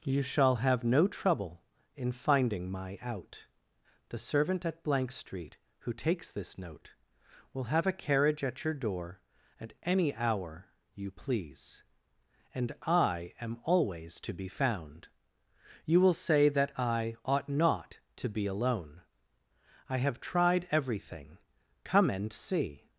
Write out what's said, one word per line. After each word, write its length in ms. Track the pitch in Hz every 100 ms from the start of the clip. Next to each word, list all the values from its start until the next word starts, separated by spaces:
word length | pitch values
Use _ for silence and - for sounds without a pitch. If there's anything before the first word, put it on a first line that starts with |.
You 200 | 139 139
shall 320 | 131 - 131
have 280 | 123 131 127
no 240 | 120 131 196
trouble 540 | - 196 139 87 87 _ _ _
in 160 | - 123
finding 600 | 123 - 139 123 95 92
my 260 | 95 95 98
out. 420 | 123 107 - - - _ _ _ _ _ _
The 80 | 113
servant 480 | - 147 151 185
at 160 | 170 -
Blank 300 | 151 139 127
Street, 460 | - - 92 78 - _ _
who 120 | -
takes 380 | - 156 175 -
this 260 | - 92 -
note, 360 | 87 - - _ _ _ _ - _
will 120 | 135
have 200 | 113 160
a 60 | 190
carriage 520 | 185 - 139 147 147
at 200 | 135 123
your 100 | 156
door 480 | 151 117 92 85 92 _ _ _ _
at 140 | 113 -
any 280 | 180 190 160
hour 500 | - 117 104 87 80 - _ _
you 160 | 101 98
please; 720 | - - 120 78 69 - - _ _ _ _ _ _ _
and 180 | 131 120 -
I 520 | - 175 120 87 87 -
am 200 | 117 117
always 560 | - 185 120 85 82 -
to 120 | -
be 140 | 90 95
found. 600 | - 135 98 78 80 - _ _ _ _ _ - -
You 160 | - 170
will 140 | 185
say 340 | 165 - 151 147
that 220 | 139 139 -
I 360 | 123 117 113 113
ought 240 | - 139 143
not 520 | 143 165 95 - - _ -
to 120 | 120
be 180 | 104 101
alone. 540 | 98 123 113 78 78 _ _ _ _ _ _ _ - -
I 100 | 131
have 220 | 139 127
tried 480 | - 175 175 180 170
everything. 680 | 156 131 104 - 82 69 87 _ _ _ _
Come 260 | - 196 165
and 220 | 95 107
see." 540 | - - 185 98 71 _